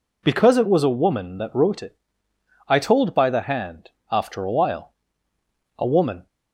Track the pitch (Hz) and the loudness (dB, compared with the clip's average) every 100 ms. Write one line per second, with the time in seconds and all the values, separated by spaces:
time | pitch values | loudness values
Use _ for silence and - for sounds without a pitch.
0 | _ _ 151 - 226 247 208 175 139 123 | _ _ -2 4 4 4 2 2 2 0
1 | 175 120 90 92 110 120 175 - 98 _ | 0 -2 -8 -10 -6 0 0 -2 -12 _
2 | _ _ _ _ _ _ - 139 - 254 | _ _ _ _ _ _ -2 -2 2 2
3 | 220 - 131 123 107 135 92 80 - _ | 2 0 0 -2 -4 -6 -6 -12 -20 _
4 | _ 110 - - 95 127 170 82 - _ | _ -4 -4 -8 -4 -2 -2 -4 -12 _
5 | _ _ _ _ _ _ _ - 120 156 | _ _ _ _ _ _ _ -6 0 0
6 | 156 92 _ _ _ | 0 -6 _ _ _